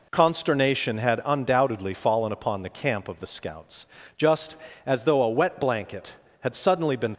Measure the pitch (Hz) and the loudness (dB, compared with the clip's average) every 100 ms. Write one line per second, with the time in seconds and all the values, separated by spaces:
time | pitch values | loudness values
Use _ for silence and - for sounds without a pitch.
0 | _ - 165 165 - 139 135 131 - 110 | _ 4 4 4 0 2 2 2 -2 0
1 | 123 113 147 143 127 127 135 107 95 92 | 0 0 0 -2 2 2 2 0 -6 -2
2 | 120 110 110 104 117 101 92 - 147 104 | 0 2 0 -4 -4 -4 -8 -4 -4 -4
3 | 95 85 92 - - 80 - - - - | -6 -12 -12 -10 -10 -12 -16 -18 -18 -20
4 | - - 156 156 - - - - - 127 | -20 0 2 2 -2 -14 -20 -12 -4 0
5 | 127 139 117 120 180 - 139 113 95 98 | 2 4 2 2 0 0 -2 0 -4 -12
6 | - - _ _ 127 - 196 180 156 127 | -14 -18 _ _ -6 0 2 2 2 0
7 | 117 | -2